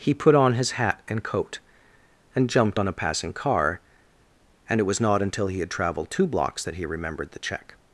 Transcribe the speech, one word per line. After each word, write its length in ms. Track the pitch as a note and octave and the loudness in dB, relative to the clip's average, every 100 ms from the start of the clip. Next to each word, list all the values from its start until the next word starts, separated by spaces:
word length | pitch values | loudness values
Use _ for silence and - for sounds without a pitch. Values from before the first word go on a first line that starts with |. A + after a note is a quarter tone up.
He 140 | - | 0
put 180 | C#3+ D#3+ | 4 6
on 200 | D3 C3 | 6 6
his 180 | A#2+ B2+ | 4 -2
hat 320 | - A2 - - | 0 0 0 -4
and 160 | G#2+ | -6
coat, 360 | - G2+ - - _ _ _ _ _ _ _ | -2 -4 -4 -10 _ _ _ _ _ _ _
and 140 | - B2 | -2 2
jumped 300 | C3 A2 G#2 | 4 2 2
on 100 | G2 | -2
a 60 | |
passing 400 | - E2 D#2+ E2 | -2 -4 -4 -6
car, 480 | - C#3+ G#2 D2+ F2 _ _ _ _ _ _ _ _ - | -6 0 2 0 -2 _ _ _ _ _ _ _ _ -4
and 100 | A2+ | 0
it 40 | |
was 180 | G2 G2+ | 0 0
not 200 | A2+ G2+ | 2 2
until 260 | G2 - G2 | 0 -2 -4
he 120 | F#2 | -4
had 100 | E2 | -6
traveled 400 | - F2 E2 D#2 | -2 -2 -2 -6
two 160 | - | 0
blocks 380 | F#3 F#2+ C2+ - | 0 0 -2 -4
that 120 | F2 | -10
he 100 | E2+ | -8
remembered 460 | D#2+ E2 D#2+ D2+ D2 | -8 -6 -6 -8 -10
the 60 | - | -10
check. 360 | - F#2+ - - _ | -10 -10 -12 -20 _